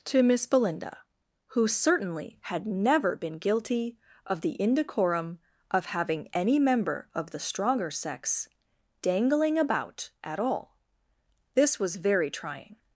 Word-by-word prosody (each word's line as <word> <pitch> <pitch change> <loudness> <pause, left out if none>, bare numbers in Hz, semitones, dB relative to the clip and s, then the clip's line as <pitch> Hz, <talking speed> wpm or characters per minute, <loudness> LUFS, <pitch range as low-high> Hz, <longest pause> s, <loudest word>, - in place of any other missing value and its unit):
To 265 -2 +4
Miss 245 0 +5
Belinda, 225 - 0 0.5
who 230 -3 +2
certainly 215 - +2
had 175 +3 -5
never 220 +9 +2
been 160 -1 -8
guilty 230 +5 -1 0.3
of 190 -4 -3
the - - -3
indecorum 185 - 0 0.3
of 190 -1 0
having 170 -3 -3
any 215 +11 +2
member 255 -7 +1
of 165 -1 -5
the 150 - -9
stronger 245 - -1
sex - - -1 0.5
"dangling 290 +12 +2
about" 315 -2 -1
at - - -7
all, - - -3 0.8
this 275 +2 +5
was 195 -2 -2
very 195 -5 +1
trying. 215 +1 -10
215 Hz, 130 wpm, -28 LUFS, 175-255 Hz, 0.8 s, Miss